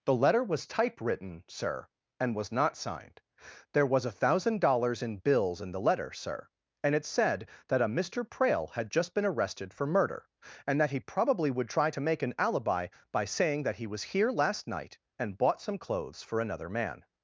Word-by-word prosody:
"The 135 - +6
letter 145 - +5
was - - -2
typewritten, 95 - -2
sir, - - -5 0.3
and 125 -3 0
was 105 -2 -4
not - - +2
signed. - - -8 0.5
There 145 -1 +6
was 135 -1 +3
a 125 - -2
thousand 205 - +2
dollars 120 -4 +3
in 110 -4 -5
bills 90 -6 +2
in 95 -3 -8
the 95 - -4
letter, - - +2
sir, - - -7 0.3
and 145 0 +4
it 150 0 0
said - - +1 0.2
that 130 -2 +3
a - - +3
Mister 185 - -2
Prale 255 +3 +1
had 115 -2 -4
just 170 - +1
been 205 0 +2
arrested 95 - -2
for 140 - -2
murder, 180 +6 +1 0.4
and 140 +2 +2
that 150 - +4
he 135 -1 -2
probably 160 - +1
would 125 -3 -2
try 155 +7 +3
to 145 0 -3
make 160 -2 +1
an 125 - -1
alibi - - +1 0.3
by - - +1
saying 145 -1 +1
that - - -1
he 115 - -7
was 105 - -6
here 220 +6 +4
last 210 -4 +1
night 115 -5 -7 0.2
and 100 - -4
bought 125 - +3
some 205 -3 -4
clothes - - -5
for 115 - -2
another 95 -7 -4
man. 115 0 -3
135 Hz, 200 wpm, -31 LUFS, 110-175 Hz, 0.5 s, The